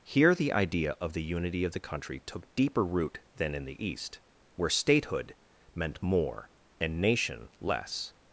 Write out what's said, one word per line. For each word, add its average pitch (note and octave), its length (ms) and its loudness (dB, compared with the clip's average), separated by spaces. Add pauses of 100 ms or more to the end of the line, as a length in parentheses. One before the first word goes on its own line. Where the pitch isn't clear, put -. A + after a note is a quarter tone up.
Here D#3+ 320 6
the C#3+ 160 0
idea E2+ 480 2
of E2+ 140 -4
the E2 100 -2
unity F2 400 0
of E2+ 100 -2
the - 60 -4
country C2+ 460 -8
took - 300 -14
deeper C3 280 2
root F2 360 0 (160)
than D2+ 200 -2
in C#2 100 -6
the C2+ 180 -10
East, - 360 -8 (360)
where E2+ 140 0
statehood - 640 2 (380)
meant D#2+ 280 -4
more D#2 480 0 (320)
and D#2+ 200 0
nation F#2 480 0 (120)
less. - 540 -6 (180)